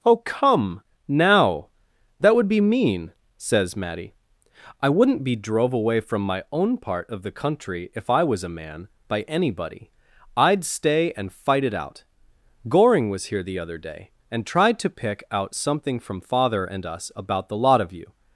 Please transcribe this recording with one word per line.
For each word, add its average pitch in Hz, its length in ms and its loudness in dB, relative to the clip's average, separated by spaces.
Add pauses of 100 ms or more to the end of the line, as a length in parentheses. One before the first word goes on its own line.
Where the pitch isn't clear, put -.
'Oh! 233 140 6
come, 151 640 0 (260)
now! 143 600 4 (520)
that 214 160 6
would 240 120 4
be 214 120 2
mean,' 196 520 2 (260)
says 95 380 0
Maddie. 87 400 -8 (640)
'I 139 80 2
wouldn't 208 340 4
be 127 120 0
drove 113 380 0
away 113 260 0
from 107 240 -4
my 95 280 -4
own 214 280 0
part 90 320 -6
of 101 100 -10
the 95 100 -8
country, 98 640 -6
if - 160 -8
I 135 140 2
was 110 200 0
a - 60 -8
man, 80 380 -12 (200)
by 107 160 -2
anybody. 127 680 -6 (440)
I'd 175 300 4
stay 160 500 0
and 98 160 -8
fight 139 320 0
it 113 120 -2
out. 73 280 -10 (640)
Goring 160 440 4
was 95 140 -6
here 101 180 -4
the 92 160 -8
other 85 180 -10
day, 82 320 -14 (220)
and 117 160 -6
tried 208 320 2
to 190 100 -2
pick - 400 -8
out 98 240 -4
something 143 460 -4
from 95 220 -8
father 120 440 0
and 92 180 -10
us 85 320 -12
about 95 340 -6
the 107 80 -6
lot 127 220 4
of 95 140 -4
you.' 85 180 -16 (240)